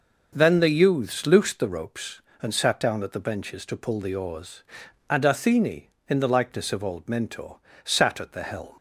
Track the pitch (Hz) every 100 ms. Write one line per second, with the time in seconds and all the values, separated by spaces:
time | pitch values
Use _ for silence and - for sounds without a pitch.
0 | _ _ _ 139 160 175 165 151 190 165
1 | 101 - 147 190 - - 113 85 80 -
2 | - - _ _ 117 - 123 - 120 110
3 | 98 104 113 104 - 95 - 104 - 107
4 | 98 95 92 80 90 - _ - - _
5 | _ 143 143 135 233 240 160 73 _ _
6 | _ 139 131 127 123 110 - 104 101 87
7 | - 117 113 - 76 - _ - - -
8 | 135 - 95 90 82 92 82 -